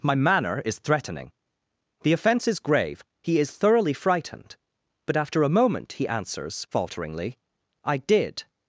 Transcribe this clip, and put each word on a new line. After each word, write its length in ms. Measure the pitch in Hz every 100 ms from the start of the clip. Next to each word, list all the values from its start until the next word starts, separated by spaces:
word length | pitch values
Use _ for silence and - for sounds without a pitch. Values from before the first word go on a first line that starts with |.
My 120 | 147
manner 480 | 135 147 190 95 110
is 140 | 110 -
threatening. 520 | - 147 - 78 65 _ _ _ _ _ _ _
The 120 | 151
offence 340 | 160 214 240 -
is 120 | 202
grave. 440 | - 143 82 76 - _
He 180 | - 165
is 120 | 143
thoroughly 420 | - 208 233 180
frightened, 600 | 135 190 175 - - - - _ _ _ _
but 100 | -
after 280 | 156 147 165
a 60 | 143
moment 440 | 185 247 131 - -
he 100 | 135
answers, 580 | 113 92 - 73 - -
falteringly, 680 | 117 87 - 78 78 95 - _ _ _ _
"I 140 | 143 143
did." 480 | - 208 90 - - _